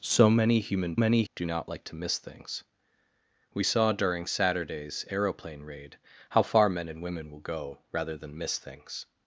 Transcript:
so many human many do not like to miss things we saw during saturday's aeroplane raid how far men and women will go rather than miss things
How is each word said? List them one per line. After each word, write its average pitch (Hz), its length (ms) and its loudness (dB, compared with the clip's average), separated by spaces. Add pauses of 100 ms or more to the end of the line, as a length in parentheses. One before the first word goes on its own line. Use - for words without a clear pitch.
so 110 280 8
many 113 300 6
human 90 340 -2
many 113 300 4 (100)
do 87 100 -4
not 82 240 -4
like 82 160 -8
to - 100 -12
miss 85 220 -4
things - 480 -12 (880)
we 101 100 -2
saw 110 320 2
during 90 360 -2
saturday's 82 840 -2
aeroplane 90 520 -4
raid 71 360 -14 (320)
how 113 140 4
far 107 260 4
men 85 180 -4
and 80 140 -10
women 85 300 -6
will 76 80 -14
go 76 400 -8 (120)
rather 80 240 -4
than 76 220 -12
miss 82 220 -4
things - 480 -14 (180)